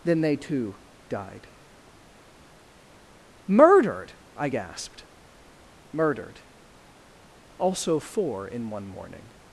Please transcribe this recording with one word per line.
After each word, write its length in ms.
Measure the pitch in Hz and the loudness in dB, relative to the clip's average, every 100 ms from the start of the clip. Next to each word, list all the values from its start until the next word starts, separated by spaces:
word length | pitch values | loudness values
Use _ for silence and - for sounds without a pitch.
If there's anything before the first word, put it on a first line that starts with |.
Then 180 | 165 165 | 0 2
they, 140 | 156 | 2
too, 420 | 147 - 143 110 95 - - - | -2 -2 -4 -4 -8 -20 -20 -10
died." 360 | 110 98 98 - - - - - - - - - - - - - - - - - - - - | -10 -10 -18 -20 -20 -20 -20 -20 -20 -20 -20 -20 -20 -20 -20 -20 -20 -20 -20 -20 -20 -20 -18
"Murdered?" 680 | - 208 320 392 214 92 90 - - | 2 8 10 10 6 -4 -12 -18 -20
I 140 | - 143 | -8 -4
gasped. 560 | 123 90 - - - - - - - - - - - - | -4 -6 -12 -16 -18 -20 -20 -20 -20 -20 -20 -20 -20 -12
"Murdered... 480 | 151 160 117 87 - - - - - - - - - - - - - | -2 -2 -2 -8 -18 -20 -20 -20 -20 -20 -20 -20 -20 -20 -20 -20 -4
also 420 | 180 190 - 156 | -4 -2 -2 -4
four 480 | - - 175 98 98 | -4 -6 -4 -6 -10
in 220 | 120 113 | -10 -10
one 180 | 104 98 | -10 -12
morning. 460 | 95 92 85 87 - - | -16 -16 -18 -20 -20 -20